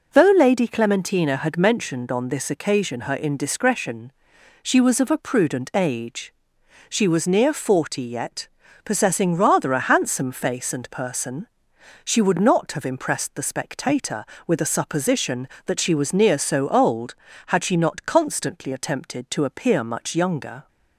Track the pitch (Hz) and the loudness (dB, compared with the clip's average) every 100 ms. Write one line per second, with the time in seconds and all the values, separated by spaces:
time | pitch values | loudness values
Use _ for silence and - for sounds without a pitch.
0 | _ 269 370 392 262 254 233 - 214 196 | _ 6 8 8 6 4 0 0 2 2
1 | 180 185 151 135 156 170 190 233 - 127 | 0 0 0 0 -2 2 2 2 -4 -8
2 | 123 123 127 135 - 143 - 208 180 123 | -4 -4 -2 -6 -6 -6 0 0 0 -6
3 | - 139 151 139 - - 254 240 - 117 | -6 -4 -2 -2 -4 0 0 0 -6 -10
4 | 120 _ _ _ - _ - 254 254 247 | -14 _ _ _ -20 _ 2 4 4 2
5 | 262 302 - 247 151 131 131 202 175 117 | 0 0 0 0 2 -2 -2 0 0 -2
6 | 117 - - _ _ _ _ - - - | -8 -12 -16 _ _ _ _ -20 -10 0
7 | 202 165 180 190 269 294 - 185 143 - | 2 2 2 2 2 0 2 2 2 -8
8 | 120 117 117 - - _ _ - - 214 | -8 -8 -8 -10 -16 _ _ -20 -6 0
9 | 202 180 185 170 226 370 139 127 123 220 | 0 2 0 2 4 4 2 -2 2 2
10 | 139 - 131 - 139 127 - 131 120 - | 2 -4 -4 -4 -4 -4 -6 -8 -10 -10
11 | 123 - 131 131 226 _ _ _ - - | -8 -8 -8 -10 -12 _ _ _ -20 -16
12 | - 240 196 170 214 320 - 156 135 127 | -2 2 2 4 4 4 0 -6 -6 -6
13 | - 131 - - - - - - - 285 | -4 -4 -4 -6 -6 -6 -8 -6 0 0
14 | - 117 - - - 165 151 - 151 156 | -2 -8 -10 -14 -2 0 0 -2 -2 -2
15 | 139 269 - 123 131 - - 180 - 156 | 0 0 -2 -6 -8 -10 -6 -4 0 0
16 | 143 185 214 143 - 143 139 240 254 113 | 2 4 4 4 0 -2 2 2 2 0
17 | 120 - - - - 180 - 175 165 - | -8 -14 -20 -20 -2 -2 2 2 2 -2
18 | - 330 302 - 139 - 143 131 - 135 | 2 2 2 -4 -6 -6 -10 -8 -4 -6
19 | - 123 123 - 139 - 254 180 113 117 | -6 -12 -6 -4 -4 -2 0 0 0 -6
20 | - 160 185 151 117 120 _ _ _ | -4 -2 -2 -2 -8 -14 _ _ _